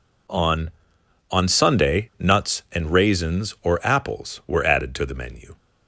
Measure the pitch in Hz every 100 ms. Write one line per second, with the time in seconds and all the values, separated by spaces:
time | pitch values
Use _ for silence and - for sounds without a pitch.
0 | _ _ - 92 82 80 82 _ _ _
1 | _ _ _ 92 92 - 165 120 71 87
2 | 113 _ 87 101 - - _ 85 78 90
3 | 104 92 82 90 107 - 85 87 107 139
4 | - - - - - 80 71 69 64 64
5 | 67 64 60 58 - - _ _